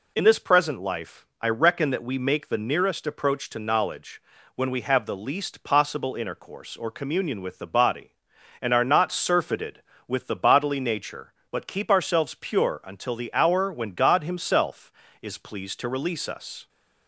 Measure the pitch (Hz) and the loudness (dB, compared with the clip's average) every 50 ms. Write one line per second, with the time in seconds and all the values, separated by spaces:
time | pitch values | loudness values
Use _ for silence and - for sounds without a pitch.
0 | _ _ _ - 180 214 220 - _ - 185 180 160 156 131 90 92 98 90 85 | _ _ _ 4 6 6 6 4 _ 4 4 4 4 2 -6 -4 -4 -4 -4 -4
1 | 85 - - - _ _ _ _ - 117 113 113 151 170 170 - 160 143 131 - | -6 -10 -16 -20 _ _ _ _ -2 -2 2 6 4 4 6 4 0 0 0 -2
2 | 117 120 131 131 127 135 143 151 - _ 117 107 107 117 143 175 185 196 175 - | -4 -4 -4 -2 0 0 0 0 0 _ -4 -2 -2 -2 -2 0 0 -2 -2 -4
3 | - 151 - - - 139 143 139 - - - 113 107 110 110 110 104 90 76 71 | -6 -8 -6 0 0 0 0 0 -6 -10 -10 -8 -2 0 2 2 2 0 -4 -8
4 | - - - - _ _ _ - _ _ _ - 131 131 127 127 104 135 135 127 | -14 -18 -20 -20 _ _ _ -20 _ _ _ -4 -2 -2 -2 -4 0 2 2 2
5 | 107 110 104 95 104 127 160 196 190 - - - _ - 143 147 147 - - 147 | 2 0 -6 -6 -6 -6 -6 -6 -8 -10 -12 -14 _ 2 4 4 4 2 -2 -4
6 | 131 131 123 113 113 98 87 _ - - 78 67 - - - - 117 113 _ - | -4 -4 -4 -4 -6 -6 -6 _ -12 -16 -16 -16 -14 -16 -10 -8 -8 -8 _ -6
7 | 135 135 156 185 196 160 117 98 92 92 - _ 131 82 - 120 123 113 87 73 | -6 -2 -2 -2 -2 -2 -4 -4 -6 -8 -8 _ -12 0 2 2 4 4 0 -4
8 | - _ _ _ _ _ _ _ - - - - 127 120 123 120 123 127 143 165 | -10 _ _ _ _ _ _ _ -20 -20 -14 -6 -2 2 2 2 4 4 4 4
9 | 180 - - - - - 175 175 156 - 117 90 87 73 - - _ _ _ _ | 4 2 -2 -6 0 2 2 0 2 0 -4 -4 -4 -10 -10 -16 _ _ _ _
10 | _ - 123 127 _ - 110 92 - 120 131 143 143 147 143 139 131 120 110 107 | _ -4 -4 -4 _ -4 -6 2 6 6 6 6 6 2 -4 -2 -2 -2 -2 -2
11 | - - - 67 67 _ _ _ _ _ - 127 - - - 190 208 - 202 190 | -4 -10 -14 -14 -16 _ _ _ _ _ -8 -8 -8 -6 -8 -8 2 2 2 2
12 | 165 - 185 165 156 131 - _ - - 220 196 147 101 78 76 - 92 101 101 | 2 2 2 2 2 0 -6 _ -10 -2 0 2 2 2 -2 -6 -10 -14 -14 -10
13 | - 131 120 113 120 - - 127 147 170 180 185 190 196 165 120 117 104 90 - | -6 -6 -6 -6 -6 -4 2 2 4 4 4 2 0 -2 -4 -6 -6 -6 0 2
14 | 131 143 170 180 151 156 180 175 - - 190 143 98 71 - - - _ _ _ | 4 4 4 2 0 -4 -6 -6 -2 2 2 2 2 2 -4 -14 -20 _ _ _
15 | _ _ _ _ - 104 95 - _ - 110 98 95 98 - - - 123 127 131 | _ _ _ _ -12 -12 -12 -12 _ -10 -10 -8 -8 -8 -8 -6 -4 -4 -4 -2
16 | 147 175 175 - - - - - - - - - - _ _ _ _ _ _ _ | -4 -4 -4 -4 -6 -8 -8 -10 -10 -14 -14 -16 -18 _ _ _ _ _ _ _
17 | _ | _